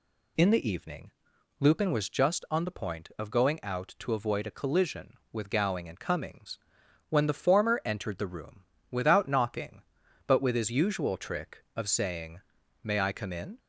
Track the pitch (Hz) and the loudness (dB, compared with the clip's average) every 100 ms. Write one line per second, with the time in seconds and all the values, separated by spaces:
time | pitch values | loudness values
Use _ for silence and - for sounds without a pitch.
0 | _ _ _ - 180 226 113 87 - 73 | _ _ _ 4 4 4 2 -4 -8 -12
1 | - _ _ _ _ _ 139 156 202 120 | -14 _ _ _ _ _ 4 4 2 0
2 | - - 139 - - 156 170 - 95 82 | -2 2 2 0 -4 -4 -4 -6 -6 -6
3 | - - 107 120 131 156 101 92 92 - | -10 -10 -2 2 2 0 -4 -6 -6 -10
4 | - 110 107 101 104 - 135 160 180 85 | -4 -2 0 -2 -2 -6 0 0 0 -4
5 | - - _ 113 101 107 101 92 85 90 | -14 -20 _ -8 -2 0 0 -2 -6 -10
6 | - 180 95 - - - _ _ _ _ | -2 -2 -2 -12 -18 -20 _ _ _ _
7 | _ 151 147 143 - 196 220 233 117 107 | _ 2 2 2 4 6 4 0 -2 -4
8 | - 98 98 85 76 - _ _ _ 123 | -4 -4 -4 -6 -10 -18 _ _ _ 0
9 | 147 185 160 139 120 - 143 - _ _ | 4 4 4 0 0 -2 -10 -14 _ _
10 | _ _ - 131 131 117 110 120 196 196 | _ _ 2 4 4 0 0 2 0 0
11 | 131 92 - 82 87 - _ - 104 - | -2 -2 -4 -6 -8 -18 _ -8 -2 0
12 | 98 87 80 85 _ _ _ _ 107 104 | -2 -4 -8 -14 _ _ _ _ -2 0
13 | 98 - 95 87 113 240 | 0 -2 -6 -4 -6 -10